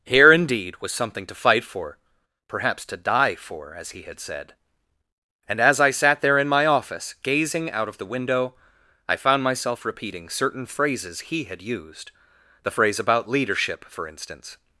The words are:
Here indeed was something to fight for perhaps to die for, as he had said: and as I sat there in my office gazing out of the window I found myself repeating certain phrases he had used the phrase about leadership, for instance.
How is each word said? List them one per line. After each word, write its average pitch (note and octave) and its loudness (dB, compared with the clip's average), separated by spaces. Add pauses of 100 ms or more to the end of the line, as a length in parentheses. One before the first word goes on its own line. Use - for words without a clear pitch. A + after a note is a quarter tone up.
Here C#3 10
indeed B2+ 2
was G2 -6
something G#2 -6
to G2 -14
fight A#2 4
for D2+ -10 (500)
perhaps A2 -4
to G2 -12
die A2 0
for, D2+ -16
as E2+ -14
he F2+ -16
had E2 -16
said: D2 -12 (920)
and G#2+ -4
as C3+ 6
I C#3+ 6
sat C#3+ 2
there C#3+ 4
in C#3+ 2
my C#3+ 2
office C3 0
gazing D#3 -2
out G#2+ -4
of G#2 -14
the G2+ -8
window B2+ -2 (520)
I F2 2
found C3+ 2
myself B2+ -2
repeating F2+ -8
certain C3 -4
phrases A2+ -4
he D#3+ -6
had F#2 -12
used F#2 -10 (520)
the G2+ -2
phrase G#2+ 2
about A#2 0
leadership, G#2+ -2
for E2 -10
instance. - -16 (240)